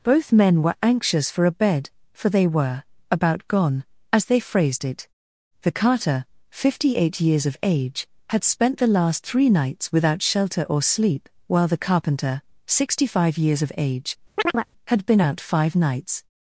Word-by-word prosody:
Both 275 +5 +2
men 190 -7 +6
were 170 +1 +1
anxious 225 - +2
for 175 - 0
a 175 - +4
bed, 170 -6 -1 0.2
for 215 - -2
they 195 -3 +3
were 140 -5 -2 0.3
"about 170 -2 0
gone," 155 -10 0 0.3
as 220 -4 +3
they 245 0 +3
phrased 155 - -1
it. 130 -2 -7 0.5
The 175 - 0
Carter, 195 - 0 0.2
fifty 275 -1 0
eight 170 -2 -1
years 155 -3 +2
of 140 -2 -2
age, 140 -9 -2 0.2
had 220 - -1
spent 245 +3 +2
the 240 -4 +3
last 170 -4 +1
three 260 +1 +2
nights 150 - 0
without 160 +1 +1
shelter 195 -4 +1
or 145 0 -2
sleep, 200 -2 +1 0.2
while 175 -1 +3
the 170 -2 -3
Carpenter, 145 -6 -1 0.2
sixty 275 +1 +2
five 170 -8 0
years 155 -2 +1
of 150 - -3
age, 135 -1 -4 0.7
had 225 -6 -1
been 220 -4 +5
out 145 -6 0
five 160 -1 -1
nights. 145 -7 -1
170 Hz, 170 wpm, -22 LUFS, 150-215 Hz, 0.7 s, men